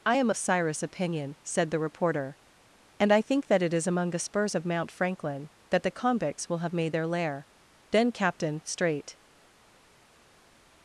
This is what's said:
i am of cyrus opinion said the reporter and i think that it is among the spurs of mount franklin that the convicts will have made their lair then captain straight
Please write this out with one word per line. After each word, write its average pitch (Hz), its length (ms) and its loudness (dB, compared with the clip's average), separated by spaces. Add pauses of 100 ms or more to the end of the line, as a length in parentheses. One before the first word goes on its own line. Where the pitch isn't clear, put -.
i 226 100 4
am 254 160 4
of 196 100 2
cyrus 170 460 0
opinion 160 580 -4
said 170 300 -2
the 165 80 0
reporter 151 580 -2 (640)
and 208 120 4
i 214 120 6
think 269 240 0
that 190 160 4
it 165 100 0
is 165 140 0
among 175 240 0
the 170 80 -4
spurs 208 340 -2
of 165 100 -2
mount 170 280 -2
franklin 156 580 -4 (220)
that 180 100 4
the 185 100 -2
convicts 214 560 -2
will 170 120 -2
have 165 140 -4
made 165 200 0
their 165 160 -2
lair 165 400 -4 (460)
then 233 180 4
captain 170 540 -2
straight 156 520 -4 (1700)